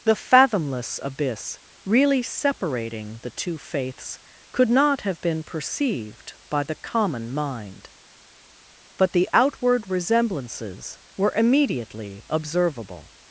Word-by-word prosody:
The 220 Hz, -1 st, +5 dB
fathomless 200 Hz, -, +4 dB
abyss 135 Hz, -4 st, -4 dB, 0.3 s
really 265 Hz, +6 st, +4 dB
separating 115 Hz, -, -3 dB
the 125 Hz, -, -7 dB
two 165 Hz, +8 st, -5 dB
faiths 135 Hz, -4 st, -6 dB, 0.3 s
could 255 Hz, -2 st, +3 dB
not 280 Hz, +3 st, +4 dB
have 190 Hz, -5 st, -4 dB
been 160 Hz, -2 st, -1 dB
perceived 155 Hz, -, -4 dB, 0.2 s
by 145 Hz, -1 st, 0 dB
the 155 Hz, +2 st, -5 dB
common 150 Hz, -, -2 dB
mind; 130 Hz, -9 st, -6 dB, 1.1 s
but 190 Hz, -1 st, +3 dB
the 180 Hz, 0 st, +3 dB
outward 245 Hz, -4 st, +3 dB
resemblances 175 Hz, -, -2 dB, 0.2 s
were 200 Hz, +2 st, +1 dB
immediately 120 Hz, -, +1 dB
observable. 150 Hz, -, -2 dB
160 Hz, 110 wpm, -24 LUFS, -, 1.1 s, The